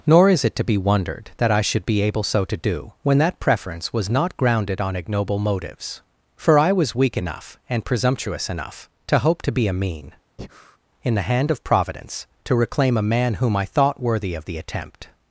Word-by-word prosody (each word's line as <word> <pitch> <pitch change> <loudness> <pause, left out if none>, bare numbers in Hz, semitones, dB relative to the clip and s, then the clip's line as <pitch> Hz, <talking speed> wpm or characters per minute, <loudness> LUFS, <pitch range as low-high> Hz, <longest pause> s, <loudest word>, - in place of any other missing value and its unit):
Nor 170 +5 +8
is 180 -7 +4
it - - +1
to - - 0
be 110 -4 +1
wondered 100 +3 -1
that 115 -2 +2
I 105 0 +4
should 100 - 0
be 105 -3 +1
able 105 +1 0
so 100 -1 +1
to 95 - -4
do, - - -4
when 140 -1 +4
that 165 +5 +2
preference 95 -8 -1
was 110 -4 -2
not 140 +10 0
grounded 110 -6 +1
on 95 -2 -2
ignoble 100 +3 -2
motives. 100 -4 -4 0.3
For 155 -2 +5
I 155 +6 +5
was 160 - +1
weak 130 -2 +1
enough, 85 -3 -7
and 120 -3 -3
presumptuous 125 +1 -1
enough, - - -9 0.2
to - - +4
hope 160 +3 +1
to - - 0
be 120 -5 +1
a 95 - -1
mean, 90 -6 -5 0.9
in 120 - 0
the 105 - +1
hand 125 +7 0
of 155 - -2
Providence, - - -1 0.2
to 125 - +1
reclaim 120 +2 +2
a 110 - +1
man 115 +2 +1
whom 115 -2 0
I 100 - 0
thought 140 +6 +1
worthy 110 -7 -1
of 80 -1 -8
the 85 -4 -7
attempt. - - -10
110 Hz, 210 wpm, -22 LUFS, 100-130 Hz, 0.9 s, Nor